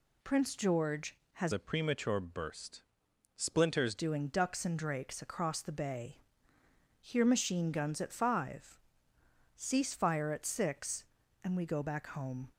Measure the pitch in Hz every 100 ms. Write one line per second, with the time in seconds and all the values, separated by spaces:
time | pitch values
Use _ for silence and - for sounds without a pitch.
0 | _ _ - 269 262 - 202 170 156 151
1 | - - _ - 170 98 - 160 156 139
2 | - 101 87 87 78 - - - _ _
3 | _ _ _ - - - 165 151 123 104
4 | 165 147 143 190 180 - 180 160 156 131
5 | 135 - - - 165 147 - 147 139 127
6 | 120 - _ _ _ _ _ _ _ _
7 | - 240 233 247 - 175 165 156 147 151
8 | - - 233 220 131 135 - - _ _
9 | _ _ _ _ _ - - 262 269 -
10 | 180 160 151 151 - - 180 139 - -
11 | - _ _ _ 185 180 170 151 147 151
12 | - 147 135 127 131